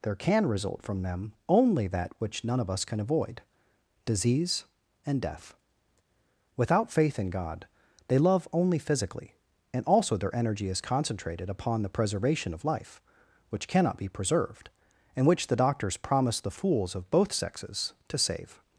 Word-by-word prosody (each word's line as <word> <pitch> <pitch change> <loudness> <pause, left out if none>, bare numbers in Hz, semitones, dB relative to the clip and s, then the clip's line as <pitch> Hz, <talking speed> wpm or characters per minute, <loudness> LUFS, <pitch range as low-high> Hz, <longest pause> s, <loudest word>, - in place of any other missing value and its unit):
There 105 -2 -2
can 200 - +3
result 100 -8 -3
from 95 -3 -5
them 95 +4 -6
only 230 - +5
that 90 -1 -4
which 110 0 -5
none 120 +2 0
of 120 - -2
us 95 0 -1
can 110 - -5
avoid, 105 - -1 0.6
disease 120 - +1 0.4
and 140 -3 -1
death. - - -8 1.0
Without 125 - +3
faith 155 -5 +3
in 95 -3 -2
God, 85 -3 -7 0.4
they 130 - +4
love 180 +4 +5
only 170 0 +3
physically, 135 - -3 0.4
and 125 - -3
also 185 - +5
their 100 +4 -4
energy 110 -4 -1
is 95 0 -1
concentrated 100 - -3
upon 110 +3 -2
the 100 - -4
preservation 105 - 0
of 80 - -12
life, - - -3 0.5
which - - -6
cannot 185 -2 +3
be 100 - -7
preserved, 95 -1 -1 0.5
and 130 +2 +3
which 175 0 +5
the 125 - +2
doctors 125 -7 +1
promise 130 -5 +1
the 100 - -6
fools 105 - 0
of 90 -1 -9
both 190 +4 +4
sexes - - -3
to - - -5
save. - - -1
115 Hz, 165 wpm, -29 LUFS, 95-150 Hz, 1.0 s, only